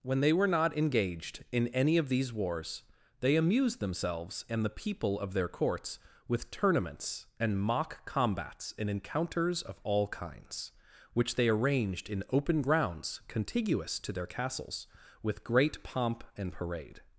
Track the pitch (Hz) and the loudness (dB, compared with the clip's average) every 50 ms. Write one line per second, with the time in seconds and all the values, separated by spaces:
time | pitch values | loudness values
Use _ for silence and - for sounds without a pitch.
0 | - 127 135 135 143 151 160 180 202 196 175 160 160 165 - 151 156 156 123 117 | 0 0 2 4 4 4 6 4 4 4 4 2 2 2 2 2 0 4 4 2
1 | 101 92 85 82 - - - - - - - 120 120 120 - 131 135 151 165 170 | 2 2 -2 -6 -8 -10 -12 -12 -10 -2 0 0 0 2 2 2 4 4 4 4
2 | 151 131 131 127 135 123 113 107 98 87 85 82 80 - - - - - - _ | 4 2 0 0 0 -2 -2 -2 -2 0 -2 -4 -4 -8 -10 -12 -14 -20 -20 _
3 | _ _ _ _ 123 131 147 160 160 165 208 262 277 240 - - 107 95 87 - | _ _ _ _ 2 4 4 6 4 4 4 4 2 2 0 -2 -2 -2 -2 -2
4 | - 90 85 82 85 92 - - - - 113 113 107 104 - - - 208 202 - | -2 -2 -2 -4 -6 -8 -10 -12 -8 -4 -2 0 0 0 -2 -4 -6 -6 -4 -2
5 | - 104 98 101 101 98 92 110 90 87 - - 156 123 90 85 - - - - | 0 0 0 0 -4 -2 0 0 0 -2 -2 -2 0 0 0 -2 -6 -10 -12 -12
6 | - - - - _ - 120 117 - - - - - 196 175 131 90 80 69 - | -16 -20 -20 -20 _ -2 -2 -2 -2 -8 -6 0 2 2 4 2 0 -2 -6 -8
7 | - - - - - - _ _ 117 110 101 95 98 110 117 135 160 - - - | -10 -10 -10 -10 -14 -18 _ _ 0 0 2 0 0 0 0 0 -2 -4 -8 -14
8 | - - - 143 127 113 98 85 76 69 - - - - - - 107 101 101 98 | -14 -4 0 0 2 2 0 -2 -6 -8 -12 -12 -14 -12 -6 -4 -4 -2 -2 -4
9 | - - - 151 175 165 - 170 165 175 175 165 - - - - - 104 104 104 | -6 -4 -4 -4 -4 -2 -2 -2 -2 0 -2 -4 -6 -8 -12 -8 -4 0 2 2
10 | 104 101 - - 90 80 71 - - - - - - - _ - - - - - | 2 0 -2 -8 -8 -8 -10 -14 -14 -12 -10 -10 -10 -12 _ -20 -20 -20 -20 -20
11 | - - - 120 120 - - - 123 113 110 107 117 139 143 131 113 95 92 - | -20 -2 0 0 0 2 2 2 4 4 4 4 4 2 2 2 2 0 -2 -4
12 | - - 104 95 - - - 139 143 - 160 156 123 135 156 160 139 92 85 80 | -6 -4 -4 -4 -2 2 0 2 2 4 2 2 4 2 2 2 2 0 -2 -6
13 | - - - - - - - 110 104 - - 240 220 220 143 98 80 - - - | -8 -10 -10 -10 -14 -4 -2 -2 -2 0 0 0 2 2 0 0 0 -4 -8 -6
14 | - - 95 90 90 - - - 123 131 - - - - - - - - - - | -6 -6 -6 -6 -6 -6 -4 -4 -4 -4 -4 -6 -8 -8 -10 -10 -12 -14 -20 -20
15 | - - - - - 107 104 - - - 117 123 143 151 - - - - - 135 | -20 -20 -18 -4 -2 -2 -2 -2 -2 4 6 6 6 6 2 -6 -12 -4 -2 0
16 | 123 117 117 - - - _ 101 98 90 82 - 87 85 87 82 71 55 - - | 2 0 0 -2 -8 -14 _ -4 -4 -4 -4 -4 -4 -4 -4 -6 -6 -10 -16 -20
17 | - - - | -20 -20 -20